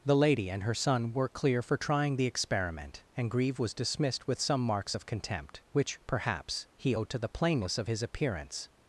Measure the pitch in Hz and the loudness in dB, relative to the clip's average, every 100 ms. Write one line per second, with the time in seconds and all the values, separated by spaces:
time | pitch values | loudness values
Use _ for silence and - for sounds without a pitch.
0 | 135 139 147 127 95 98 101 110 147 127 | 4 6 6 4 2 -2 -2 0 2 2
1 | 117 123 131 - 143 123 - 143 - 143 | 0 0 -2 2 2 2 2 -2 2 2
2 | 147 131 127 - - 104 90 78 71 - | 2 2 0 0 0 0 0 -4 -10 -14
3 | - - 117 120 131 131 113 - 123 - | -12 -4 0 2 2 2 -2 0 -4 0
4 | 147 - - 127 - 139 120 101 - 107 | 0 0 -2 -2 0 2 2 0 -2 -6
5 | - 107 - 92 76 - _ 143 135 - | -4 -6 -4 -6 -6 -18 _ 0 0 -4
6 | - 120 - 92 - - - - 135 110 | -4 -2 0 -4 -6 -10 -10 -4 0 0
7 | 107 123 110 - 170 147 92 - 104 110 | -2 -4 -4 -2 0 2 0 -2 -2 -2
8 | 113 - 147 85 71 - - _ | -4 -2 -2 -2 -6 -12 -12 _